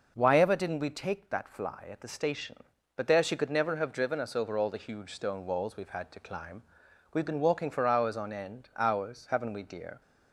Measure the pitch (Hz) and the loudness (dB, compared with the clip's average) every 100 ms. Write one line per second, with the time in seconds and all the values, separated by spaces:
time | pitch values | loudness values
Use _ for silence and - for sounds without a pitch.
0 | _ 113 123 143 180 190 180 156 143 143 | _ 4 6 8 8 4 2 0 -2 -2
1 | 185 202 _ - - - 92 - 85 101 | -4 -4 _ -6 -6 -6 -6 -6 -14 -14
2 | 120 - 151 143 - - - _ _ - | -12 -4 -4 -4 -10 -14 -20 _ _ -6
3 | 127 160 160 147 143 151 156 160 151 127 | 4 6 6 0 2 2 2 0 -2 0
4 | 127 156 120 120 110 107 107 104 - 107 | -2 -2 -2 -2 0 0 0 -2 -8 -10
5 | 98 - 107 98 92 90 104 - 98 90 | -10 -6 -4 -4 -2 -2 -2 -6 -10 -8
6 | 90 - - 90 82 95 _ - - _ | -10 -14 -12 -10 -10 -16 _ -20 -20 _
7 | _ - 156 151 156 170 156 139 123 120 | _ -4 -2 2 2 2 -2 0 4 4
8 | 117 110 104 101 95 120 - - 113 104 | 2 -2 -6 -8 -8 -12 -14 0 2 2
9 | 98 123 - 127 117 101 95 90 85 - | -2 -10 -2 -2 -2 -8 -10 -12 -12 -16
10 | _ _ _ | _ _ _